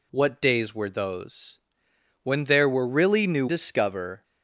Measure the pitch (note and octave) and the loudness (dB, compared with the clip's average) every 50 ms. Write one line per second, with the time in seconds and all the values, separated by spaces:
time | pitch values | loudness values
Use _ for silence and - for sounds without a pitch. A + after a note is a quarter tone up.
0 | _ _ - C3 C#3+ C#3+ B2 _ - C3+ B2 A#2 A2+ G#2 - A2 G#2 G2+ F#2+ A2 | _ _ 0 0 0 0 0 _ 2 2 2 2 0 -4 -4 -6 -6 -4 -4 -4
1 | G2 F#2+ F#2 F2+ - - - - - - - _ _ _ _ _ _ _ _ _ | -4 -4 -4 -8 -10 -12 -12 -12 -12 -14 -16 _ _ _ _ _ _ _ _ _
2 | _ _ _ _ _ C3 C3+ D3 D3 C3 C#3+ C#3+ D3 C#3 B2+ C3 B2+ B2 C3 D3 | _ _ _ _ _ -4 -2 -2 2 2 4 4 4 4 2 0 -2 0 2 2
3 | F3 G3 G#3 A3 G#3+ F#3 E3 C#3+ C3 B2 - - - - - B2 G#2+ G2 F#2 F#2+ | 2 4 2 2 2 0 0 0 0 0 -2 -2 -4 -2 0 0 -2 0 -2 -6
4 | F2+ F2+ F#2 G#2 _ _ _ _ | -8 -8 -10 -14 _ _ _ _